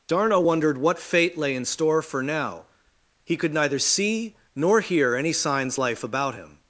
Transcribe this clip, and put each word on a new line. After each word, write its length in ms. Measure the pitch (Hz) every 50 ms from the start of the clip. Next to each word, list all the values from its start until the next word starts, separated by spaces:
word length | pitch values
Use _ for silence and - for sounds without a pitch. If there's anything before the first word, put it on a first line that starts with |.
| _
D'Arnot 360 | - 160 185 214 226 208 185
wondered 360 | 170 165 165 160 151 156 143
what 220 | 127 139 165 180 -
fate 380 | - - - 170 170 170 175
lay 180 | 160 147 139 131
in 100 | 127 123
store 360 | - - - 160 156 156 160
for 220 | 151 - - 135 131
now. 400 | 143 156 156 139 107 87 85 - _ _ _ _ _ _ _ _ _ _ _ _
He 120 | - 165
could 160 | - 175 160 151
neither 260 | 156 147 143 143 131
see 560 | - - - 185 202 208 226 220 233 214 _ _ _ _ _
nor 260 | 135 147 180 214 220
hear 340 | 190 - 180 160 139 123 120
any 180 | 127 147 165 156
signs 460 | - - 156 139 139 131 131 123
life 260 | 135 131 123 113 - -
about 320 | 117 113 135 143 135 113
him. 240 | 101 85 76 73 _ _